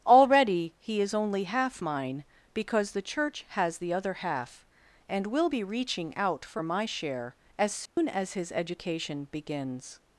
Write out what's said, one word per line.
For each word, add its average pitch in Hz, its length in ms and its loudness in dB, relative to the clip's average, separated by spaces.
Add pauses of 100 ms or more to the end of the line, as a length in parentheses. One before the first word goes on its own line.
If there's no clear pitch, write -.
Already 247 720 8
he 214 200 -2
is 202 140 2
only 208 300 0
half 254 400 -2
mine, 143 440 -4 (280)
because 214 380 0
the 202 100 -4
Church - 480 -4
has 170 300 0
the 175 160 -4
other 190 220 -2
half, 143 520 -6 (420)
and 196 180 -2
will 302 220 0
be 269 160 -2
reaching 196 540 -4
out 180 280 -2
for - 180 -8
my 175 220 -2
share 127 520 -6 (200)
as 208 160 0
soon - 360 -4
as 190 240 -4
his 175 200 -6
education 165 760 -6
begins. 139 720 -8 (180)